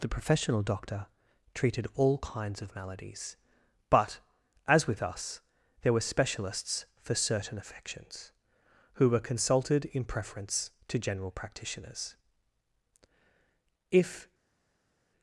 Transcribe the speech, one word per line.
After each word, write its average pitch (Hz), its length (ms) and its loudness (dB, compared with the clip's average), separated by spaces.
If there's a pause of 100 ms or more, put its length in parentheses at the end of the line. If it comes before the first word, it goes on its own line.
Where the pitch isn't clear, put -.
The 135 80 -2
professional 127 540 2
doctor 101 420 -4 (480)
treated 120 400 0
all 135 240 4
kinds 104 440 -6
of 98 140 -12
maladies, 98 640 -12 (540)
but, 110 300 6 (460)
as 156 200 6
with 117 160 -2
us, - 400 -6 (380)
there 123 120 4
were 113 220 2
specialists - 720 -2 (120)
for - 180 -4
certain 107 440 -2
affections, - 720 -14 (640)
who 131 140 6
were 117 120 4
consulted 131 680 2
in 127 180 -4
preference - 640 -6 (180)
to 131 120 -2
general 95 320 -2
practitioners. - 840 -10 (1800)
If - 380 4 (920)